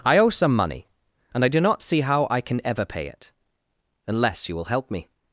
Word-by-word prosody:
I 170 - +5
owe 220 +3 +7
some 175 - +3
money, 85 - -2 0.5
and 125 +1 +2
I - - +7
do 160 +5 +2
not 215 +4 +2
see 160 -3 +1
how 140 +1 +1
I 125 - +1
can 120 0 -4
ever - - -2
pay - - -8
it, - - -17 0.7
unless 110 -4 0
you 85 - -6
will 85 0 -7
help 130 +5 -3
me. 90 -6 -8
125 Hz, 225 wpm, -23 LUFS, 105-155 Hz, 0.7 s, owe